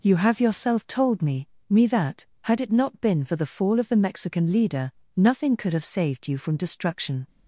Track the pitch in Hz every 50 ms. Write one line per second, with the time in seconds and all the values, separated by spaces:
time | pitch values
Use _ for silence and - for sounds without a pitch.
0 | - 202 190 165 185 226 226 - 247 226 208 - - 247 233 220 - - - 254
1 | 269 254 226 180 156 147 135 131 139 _ - - _ _ 202 214 240 214 254 214
2 | 156 135 - - - _ _ _ - - 226 226 262 202 214 233 262 269 - _
3 | - 220 180 151 139 - 170 156 160 - - - 196 190 220 233 233 - 240 214
4 | 196 190 - - - 170 - 175 165 165 180 226 226 196 - 135 131 131 _ -
5 | - _ _ 185 185 226 262 - 302 285 247 - - 190 165 160 156 - - 196
6 | 175 147 131 - - - 139 135 - 160 156 143 180 170 - _ - 175 160 -
7 | - - 135 131 131 _ _ _ _